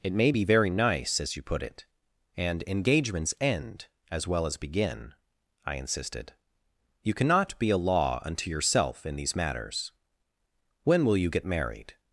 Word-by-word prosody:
"It 95 Hz, -1 st, -2 dB
may 115 Hz, +8 st, +5 dB
be 110 Hz, -8 st, +3 dB
very 110 Hz, -3 st, +6 dB
nice 90 Hz, -, +2 dB
as -, -, -4 dB
you -, -, -10 dB
put -, -, -4 dB
it, -, -, -11 dB, 0.5 s
and 85 Hz, -1 st, -2 dB
engagements 100 Hz, -, +2 dB
end 120 Hz, -5 st, -2 dB, 0.2 s
as -, -, -4 dB
well 85 Hz, -2 st, 0 dB
as 75 Hz, -, -3 dB
begin," 95 Hz, +6 st, -4 dB, 0.5 s
I 70 Hz, -, -4 dB
insisted. 65 Hz, -1 st, -6 dB, 0.7 s
"You 110 Hz, -, -1 dB
cannot 180 Hz, +9 st, +3 dB
be 115 Hz, -2 st, +1 dB
a 100 Hz, -, +4 dB
law 90 Hz, -8 st, +1 dB
unto 85 Hz, +2 st, -5 dB
yourself 75 Hz, -1 st, +2 dB
in 75 Hz, -2 st, -6 dB
these 70 Hz, -1 st, -2 dB
matters. -, -, -4 dB, 0.9 s
When 165 Hz, 0 st, +5 dB
will 105 Hz, -4 st, +4 dB
you 90 Hz, -2 st, +1 dB
get -, -, -2 dB
married?" 80 Hz, -9 st, -5 dB
95 Hz, 165 wpm, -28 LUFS, 80-110 Hz, 0.9 s, very